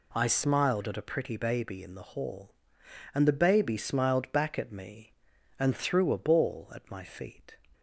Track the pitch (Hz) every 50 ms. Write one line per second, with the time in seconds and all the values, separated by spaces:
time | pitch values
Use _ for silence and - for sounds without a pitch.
0 | _ _ - 117 120 120 - - - 147 143 143 143 135 117 104 101 110 98 107
1 | - - - 135 123 - 117 104 117 113 120 123 113 - 98 92 90 87 92 92
2 | - - - 139 135 127 101 95 98 101 _ _ _ _ _ _ - - - -
3 | - - - 147 147 147 139 135 170 180 202 214 196 127 110 104 - - - 131
4 | 131 131 131 131 127 - - 147 156 156 - - 120 120 110 98 95 104 104 110
5 | 107 _ _ _ _ _ _ _ _ _ _ - 135 135 120 - - - - 185
6 | 190 151 110 95 - 151 165 165 135 90 82 82 85 - - - _ - 101 95
7 | 92 - - - - - - - - - - _ _ _ - _